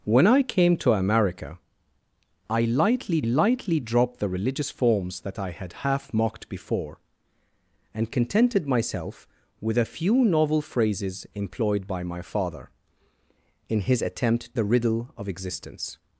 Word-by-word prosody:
When 120 +9 +5
I 255 +7 +7
came 180 -9 +3
to 125 - +3
America 95 -5 0 0.9
I 115 +1 +2
lightly 160 - +2
lightly 165 - +2
dropped 120 0 +1
the 105 - -1
religious 130 +10 -2
forms 95 -7 0
that 100 0 -8
I 95 -2 -4
had 95 +8 -8
half 140 -1 -1
mocked 110 -1 -1
before, - - -5 0.9
and 110 +1 -3
contented 200 - +2
myself 125 -4 -2 0.3
with 110 +2 -2
a 120 - +4
few 210 - +2
novel 155 -6 +3
phrases 105 -7 -2
employed 100 0 -2
by 95 -2 -4
my 90 0 -6
father - - -5 1.0
in 110 -2 0
his 125 +5 +2
attempt 120 -1 -1
the 115 -3 +1
riddle 115 +1 +1
of 100 -1 -7
existence. 95 -1 -7
115 Hz, 135 wpm, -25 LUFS, 100-145 Hz, 1.0 s, I